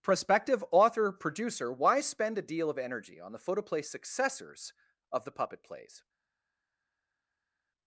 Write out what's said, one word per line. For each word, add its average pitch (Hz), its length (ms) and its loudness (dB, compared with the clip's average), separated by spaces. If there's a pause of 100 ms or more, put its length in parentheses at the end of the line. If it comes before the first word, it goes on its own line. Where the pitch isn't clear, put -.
Prospective 202 680 2
author 214 400 6
producer, 170 600 -4
why 170 300 4
spend 220 340 -2
a 196 60 -2
deal 156 300 -2
of 139 80 -4
energy 120 400 -8
on 92 140 -14
the 113 40 -14
photoplay 180 460 -4
successors - 920 -8 (380)
of 127 140 -4
the 135 60 -12
puppet - 300 -6
plays? - 420 -18 (1800)